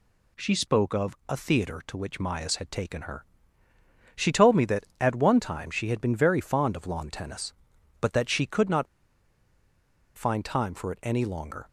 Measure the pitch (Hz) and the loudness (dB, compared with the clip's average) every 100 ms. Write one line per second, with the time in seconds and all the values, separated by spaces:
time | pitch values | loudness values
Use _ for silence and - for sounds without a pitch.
0 | _ _ _ - - 196 - 117 101 104 | _ _ _ -8 -2 0 2 2 2 0
1 | 98 - - 135 - 143 82 78 - 92 | -2 -6 -8 -8 0 0 0 -8 -10 -8
2 | 95 - 90 85 80 - 95 - 92 80 | -8 -6 -4 -4 -4 -6 -6 -6 -6 -8
3 | - - _ _ _ _ _ _ _ _ | -10 -12 _ _ _ _ _ _ _ _
4 | _ - - - 220 214 110 101 - _ | _ -2 0 8 8 8 2 0 -4 _
5 | 127 120 160 240 - 85 78 - 110 117 | 0 4 4 4 2 -8 -6 -6 -4 -2
6 | 120 110 156 175 - 135 139 87 90 82 | 0 2 2 2 0 0 0 -2 -6 -6
7 | 76 - 78 - - _ _ _ _ _ | -6 -10 -12 -10 -12 _ _ _ _ _
8 | 113 120 117 - 139 - 202 160 - _ | 0 0 0 -2 0 2 2 2 0 _
9 | _ _ _ _ _ _ _ _ _ _ | _ _ _ _ _ _ _ _ _ _
10 | _ - 120 107 - 135 107 87 92 87 | _ -4 -2 0 -2 -2 -2 -4 -8 -6
11 | 120 120 113 87 78 92 - | -2 -2 -2 -4 -10 -12 -14